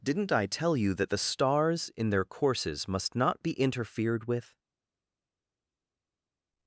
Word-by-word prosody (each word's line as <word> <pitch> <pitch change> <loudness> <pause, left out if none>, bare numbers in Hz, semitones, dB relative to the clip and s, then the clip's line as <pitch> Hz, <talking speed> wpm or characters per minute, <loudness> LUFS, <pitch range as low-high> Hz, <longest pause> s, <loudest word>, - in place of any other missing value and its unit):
Didn't 195 +9 -1
I 100 - +3
tell 160 - +1
you 100 -7 +1
that - - -1
the 100 - -1
stars 150 +8 +2
in 110 -2 -1
their 95 -2 +2
courses 120 - -1
must 95 +4 -3
not 130 +2 +2
be 165 - -1
interfered 115 -3 -1
with? 120 0 -3
120 Hz, 135 wpm, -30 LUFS, 105-140 Hz, -, I